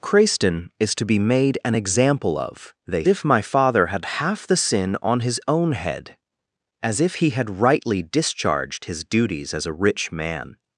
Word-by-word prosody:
Crayston 95 - +3
is 110 -1 +1
to 115 - -3
be 110 -1 +2
made 130 +5 +2
an 120 -2 0
example 125 +7 +2
of, - - -9
they - - -3
if 195 -2 +3
my 135 -8 +4
father 130 -6 +3
had 100 +2 -5
half 210 +4 -3
the 185 - +4
sin 95 - +1
on 120 +2 +1
his 120 0 -2
own 160 +1 +2
head! - - -7 0.7
As 115 +4 -1
if 180 +3 +1
he 165 -3 +2
had 105 -7 -4
rightly 120 -6 +2
discharged 80 - -2
his 85 -2 -7
duties 110 -8 -1
as 75 +2 -4
a 80 - -5
rich 100 +4 0
man! 80 -4 -7
115 Hz, 180 wpm, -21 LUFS, 95-135 Hz, 0.7 s, my